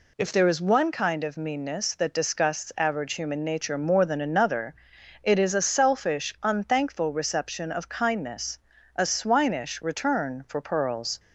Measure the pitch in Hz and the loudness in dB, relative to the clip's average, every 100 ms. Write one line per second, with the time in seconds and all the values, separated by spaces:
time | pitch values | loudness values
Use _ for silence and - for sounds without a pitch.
0 | _ - 185 196 180 160 180 240 320 311 | _ -6 0 4 4 4 4 4 4 0
1 | 190 160 151 151 156 147 139 165 - - | 0 0 -4 -4 -6 -4 -6 -4 -6 -2
2 | 160 165 156 - 156 151 - - 160 151 | 0 0 -2 2 0 0 -10 -2 0 0
3 | 143 - 156 147 156 160 - 143 151 185 | -6 -4 -4 -2 -2 -2 -2 -2 2 4
4 | 175 147 147 170 220 123 113 - _ - | 4 0 0 2 2 0 -6 -12 _ -20
5 | - - - 196 190 196 185 - 262 269 | -20 -6 2 4 4 2 0 4 4 4
6 | 185 147 - - 214 208 202 262 285 - | 0 -2 -4 -4 -2 -2 2 0 0 -2
7 | 160 147 151 160 - - 165 160 165 - | -2 0 -2 -2 -4 -6 -6 -6 -8 -2
8 | 233 226 131 107 - - _ _ _ - | 0 0 -4 -6 -10 -10 _ _ _ -2
9 | 180 - 214 247 294 147 117 - 160 160 | -2 0 2 4 4 0 -4 -6 -4 -2
10 | 285 254 139 131 135 147 - 160 131 117 | 0 0 -2 -6 -6 -6 -2 0 0 -2
11 | 117 - _ | -6 -8 _